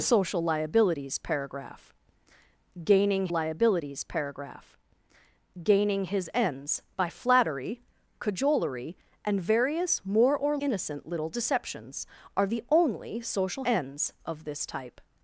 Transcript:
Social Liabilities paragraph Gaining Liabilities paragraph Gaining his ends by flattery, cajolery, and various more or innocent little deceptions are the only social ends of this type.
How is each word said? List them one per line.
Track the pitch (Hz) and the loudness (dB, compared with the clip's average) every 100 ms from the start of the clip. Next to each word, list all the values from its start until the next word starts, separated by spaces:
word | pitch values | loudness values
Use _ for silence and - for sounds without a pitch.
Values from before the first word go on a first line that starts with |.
Social | 233 226 180 180 | 4 4 2 -2
Liabilities | 165 156 156 180 208 151 139 - | 0 0 2 4 4 0 -4 -8
paragraph | - 151 139 139 127 - - _ _ _ _ - _ _ _ 180 | -2 -4 -4 -10 -12 -16 -20 _ _ _ _ -20 _ _ _ -8
Gaining | 165 196 202 196 185 | 4 6 6 0 0
Liabilities | 170 160 160 226 180 147 139 | 0 -2 2 2 2 -2 -8
paragraph | - 170 143 139 139 123 - _ _ _ _ _ _ _ _ 180 | -6 -4 -4 -8 -12 -12 -20 _ _ _ _ _ _ _ _ -4
Gaining | 165 202 208 196 | 4 4 4 0
his | 180 196 180 | 0 -2 -2
ends | - 196 135 143 - _ | 0 0 -2 -6 -6 _
by | - 170 | -4 -4
flattery, | - 240 254 180 135 135 233 _ _ _ _ | -2 2 4 4 -2 -6 -8 _ _ _ _
cajolery, | 220 185 277 294 160 127 131 - _ _ | -4 0 2 2 0 -4 -8 -12 _ _
and | 208 202 | -2 -2
various | 170 220 262 320 349 - | 2 2 2 0 -2 -2
more | 190 214 254 294 | 0 4 4 4
or | 285 294 | 0 0
innocent | 285 196 - 147 - | 0 0 -2 -6 -4
little | 165 160 | -4 -4
deceptions | 240 - 262 - 117 113 - - - - - | -2 0 0 -2 -12 -10 -12 -12 -16 -6 -2
are | 196 | 0
the | 233 - | -2 4
only | 320 320 175 107 214 | 4 4 0 -6 -6
social | 226 202 190 - | -2 0 0 -2
ends | 247 208 135 143 - _ | 0 0 -2 -6 -6 _
of | - 156 | -8 -8
this | 151 143 | -6 -6
type. | - 139 127 - - _ | -4 -6 -8 -16 -20 _